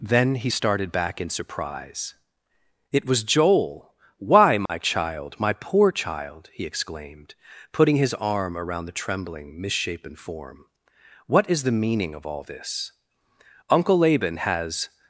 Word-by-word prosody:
Then 120 +4 +3
he 125 0 -3
started 100 -6 0
back - - -2
in - - -6
surprise. - - -7 0.8
It 140 - +2
was 130 -4 +1
Joel! 155 - +3 0.3
"Why, 205 - +7
my 100 -2 -4
child! 80 -1 -3
My - - +2
poor 200 0 +3
child!" 75 - -7
he - - -8
exclaimed, 75 -1 -8 0.4
putting 150 -2 +5
his 135 -2 +2
arm 100 -4 -3
around 85 0 -6
the 90 +1 -6
trembling, 85 -5 -8
misshapen 90 -5 -4
form. 75 -4 -14 0.6
"What 185 - +4
is 160 -7 +1
the 115 -4 +1
meaning 105 -8 -2
of 75 - -15
all 75 -2 -8
this?" - - -7 0.8
"Uncle 175 +4 +5
Laban 155 - +3
has 85 0 -3
100 Hz, 140 wpm, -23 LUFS, 80-135 Hz, 0.8 s, Why